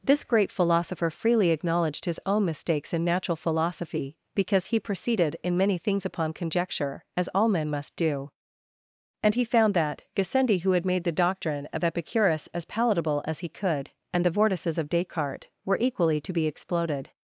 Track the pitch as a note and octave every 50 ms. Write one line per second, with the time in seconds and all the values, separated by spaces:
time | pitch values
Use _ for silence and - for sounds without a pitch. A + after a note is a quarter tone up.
0 | - - C#4+ D4 - - A#3+ A3 G3+ - - - F3+ E3+ E3+ E3+ E3+ - F3 -
1 | E3+ E3 - - - A3+ A#3+ A3+ G3 E3+ E3 D#3+ - E3+ E3 F3 E3+ D#3 D3+ -
2 | - F3+ E3 - _ F#3+ G3+ G#3+ G#3 E3+ D#3 - - - D#3+ D3+ - - - E3
3 | E3+ F3 E3+ F#3 - - E3 - - E3+ D#3 D#3+ D#3+ F3 - - E3+ - - D3
4 | C#3 C#3 - _ _ _ _ - F#3+ - G3+ F#3+ - - - A3 _ - G3 -
5 | - A#3+ A#3 F#3+ E3+ D3+ - - - F3+ F3 F3+ F#3+ G3+ F#3+ E3 - G#3 G3 G3+
6 | - F3+ - - E3 D#3 D#3+ - F#3 E3 D#3 F3 F3+ - - - D3 C#3 C#3+ E3
7 | _ _ _ F3+ F3+ - - F#3+ A3 A#3 G3+ E3 D3+ D3+ D3+ C#3+ C#3 - _ -
8 | E3+ D#3+ D3 C#3 C#3 C#3 _ _ _ _ _ _ _ _ _ _ _ _ _ _
9 | _ _ _ _ - G#3+ G#3+ A#3+ B3 - - A#3 A3 G#3+ F#3 F3+ D#3 D3+ D3+ -
10 | _ _ _ - F#3+ - - C4 C4+ A#3 G3+ F3 E3 F#3+ F#3 F3 E3 F#3 F3+ F3+
11 | F3 F3 D#3 E3+ F3 F3+ F#3+ _ - E3 D3 C#3+ C#3+ - - - F3 E3+ - E3+
12 | D#3+ - - A3+ G#3+ F3+ D#3+ D3+ - - - F3 E3 - - A3 A#3+ A#3+ G3+ E3+
13 | D3+ D#3 D3 D3 - - D#3+ - - D#3 - - G#3 F#3 D#3 C#3 C#3 - _ _
14 | _ _ - F3+ E3+ F3 E3 G#3 G#3+ G#3+ F#3+ E3+ - E3+ D#3 E3+ D3+ D3 - E3+
15 | F3+ _ - E3+ D3 C#3 - - - _ _ _ _ F#3+ F#3+ - - C4 - -
16 | F3 D#3+ D#3 D3+ - - E3+ E3+ D#3 D#3 - - - - F3+ E3+ E3+ D#3+ D3 C3+
17 | C#3 - _ _ _ _